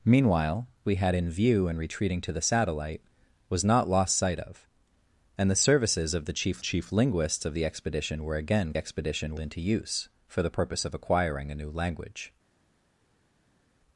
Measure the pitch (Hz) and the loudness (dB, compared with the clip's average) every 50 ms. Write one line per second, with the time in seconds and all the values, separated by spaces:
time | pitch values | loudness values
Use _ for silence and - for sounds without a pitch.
0 | _ 107 120 135 135 113 90 80 78 78 85 110 123 - _ _ _ 104 101 95 | _ 6 6 6 6 4 4 4 2 0 -2 -4 -6 -10 _ _ _ -2 0 2
1 | 101 92 90 90 87 85 78 90 107 123 117 101 92 85 82 80 80 78 - - | 2 2 2 2 0 -2 0 0 2 4 4 4 2 0 0 -4 -4 -6 -4 -2
2 | 107 92 90 87 - - 78 82 - - 117 117 110 90 78 76 76 78 80 - | -2 0 0 -2 -4 -6 -6 -4 -2 0 0 2 0 0 -2 -4 -6 -8 -8 -10
3 | _ _ _ _ _ _ _ _ _ _ 92 90 98 101 113 123 107 85 92 95 | _ _ _ _ _ _ _ _ _ _ -2 0 4 4 4 4 4 4 2 2
4 | 95 - - - 98 92 85 76 - - 92 - _ _ _ _ _ _ _ _ | 2 2 0 0 0 -2 -2 -4 -8 -14 -16 -20 _ _ _ _ _ _ _ _
5 | _ _ _ _ _ _ _ - 98 95 95 - - 135 143 143 117 104 - 87 | _ _ _ _ _ _ _ 0 2 2 4 4 4 6 6 4 4 2 0 -2
6 | 82 78 85 85 78 90 80 - - 98 87 - - - - 87 80 - 92 104 | -2 -2 -2 -4 -4 -4 -6 -2 -2 -2 -4 -4 -6 -2 -2 -2 -2 0 2 2
7 | 123 139 90 85 78 76 - - - 82 73 82 80 78 - - _ 82 76 76 | 2 4 2 0 0 0 -2 -4 -6 -4 -2 -2 -2 -2 -4 -6 _ -4 -4 -4
8 | 71 - 78 78 76 78 78 78 78 78 107 107 90 78 76 78 - - - - | -4 -4 -6 -6 -4 -4 -4 -4 -2 0 0 0 0 0 -4 -4 -6 -6 -8 -6
9 | 76 78 73 - 78 78 78 78 78 71 - 85 85 95 113 101 - - - - | -4 -4 -4 -4 -6 -6 -6 -6 -8 -8 -8 -4 0 0 0 0 -2 -4 -8 -8
10 | - - _ _ _ _ - 92 85 85 - - 87 - 92 - - - 82 78 | -8 -10 _ _ _ _ -4 -2 -2 -2 0 -2 -2 -2 -2 -6 -2 -2 -2 -2
11 | - - 90 90 90 82 71 69 69 73 73 73 76 73 76 82 85 90 80 - | 2 2 2 2 4 2 -2 -4 -6 -8 -8 -8 -8 -8 -4 -2 -2 -2 -4 -6
12 | - - - - - - _ _ _ _ _ _ _ _ _ _ _ _ _ _ | -10 -12 -12 -14 -16 -16 _ _ _ _ _ _ _ _ _ _ _ _ _ _
13 | _ _ _ _ _ _ _ _ _ _ _ _ _ _ _ _ _ _ _ | _ _ _ _ _ _ _ _ _ _ _ _ _ _ _ _ _ _ _